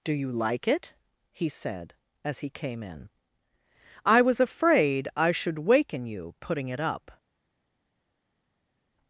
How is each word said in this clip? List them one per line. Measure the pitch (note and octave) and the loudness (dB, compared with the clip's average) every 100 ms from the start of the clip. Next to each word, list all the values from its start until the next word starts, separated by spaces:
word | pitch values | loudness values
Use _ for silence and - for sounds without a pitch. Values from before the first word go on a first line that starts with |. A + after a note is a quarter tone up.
"Do | - | -2
you | D3 C3+ | -2 -2
like | A#2+ A2+ - - | -2 -2 0 0
it?" | D#4+ - _ _ _ _ | -2 -2 _ _ _ _
he | - D#3+ | -4 -4
said, | - C3+ F#2 F2 _ _ _ | -4 -8 -8 -10 _ _ _
as | D3 C#3+ | -6 -6
he | C#3+ | -8
came | - C#3 A#2 | -6 -8 -6
in. | G2+ D#2+ - _ _ _ _ _ _ _ _ - | -10 -12 -16 _ _ _ _ _ _ _ _ -6
"I | - A#3 | 4 6
was | B3 B3 | 4 4
afraid | B3+ - E4 C#4 D3 C3+ C#3 | 0 2 4 6 4 0 -4
I | - E3 | 0 0
should | F3 F#3 D#3 | 2 -2 -4
waken | D#3+ C4 D4 C#3 | 4 4 2 -6
you | A#2+ G#2 E2+ - | -6 -8 -10 -12
putting | - D#3 C3 | -6 -4 -4
it | B2+ | -4
up." | D#3 - - - _ _ _ _ _ _ _ _ _ _ _ _ _ _ _ _ _ _ | -4 -4 -10 -20 _ _ _ _ _ _ _ _ _ _ _ _ _ _ _ _ _ _